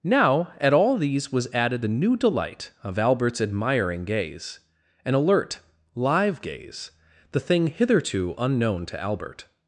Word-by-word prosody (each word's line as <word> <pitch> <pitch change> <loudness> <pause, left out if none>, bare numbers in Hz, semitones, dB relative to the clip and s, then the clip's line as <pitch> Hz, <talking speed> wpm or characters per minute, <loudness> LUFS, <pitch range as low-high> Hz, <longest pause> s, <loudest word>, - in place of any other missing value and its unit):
Now 175 - +3
at 140 0 +4
all 220 - +5
these 140 -4 -2
was 125 -1 -2
added 120 0 0
the 110 - -2
new 185 - +1
delight 235 -3 -1
of 100 0 -7
Albert's 120 +1 +1
admiring 100 -4 -1
gaze 95 -7 -5 0.4
an 130 - -1
alert, 160 - +2 0.3
live 145 +7 +1
gaze, - - -11 0.4
the - - 0
thing 165 +4 +2
hitherto 155 - 0
unknown 115 -7 -1
to - - -9
Albert. 100 -1 -7
130 Hz, 145 wpm, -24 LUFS, 110-165 Hz, 0.4 s, all